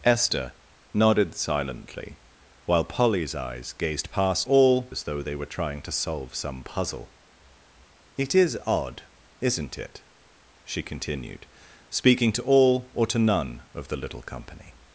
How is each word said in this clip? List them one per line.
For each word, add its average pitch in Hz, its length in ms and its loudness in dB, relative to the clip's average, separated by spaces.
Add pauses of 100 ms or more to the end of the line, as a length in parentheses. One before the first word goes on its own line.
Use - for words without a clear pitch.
Esther 73 500 2 (400)
nodded 104 420 4
silently, 67 800 -6 (480)
while 85 180 4
Polly's 92 520 0
eyes 62 380 -8
gazed - 380 -4
past 95 380 0
all 127 480 4
as - 140 -10
though 73 180 -4
they 73 140 -4
were 69 100 -6
trying 73 380 -6
to - 80 -10
solve 73 440 -6
some 67 280 -8
puzzle. 67 500 -6 (1040)
"It 139 180 -2
is 170 300 4
odd, 73 380 -2 (380)
isn't 120 360 -2
it," - 260 -12 (600)
she - 200 -6
continued, 65 640 -8 (420)
speaking 123 440 4
to 117 100 -2
all 131 520 6
or 117 120 2
to 117 140 -2
none 80 440 2 (100)
of 73 140 -10
the 76 100 -4
little 67 240 -8
company. - 540 -14 (200)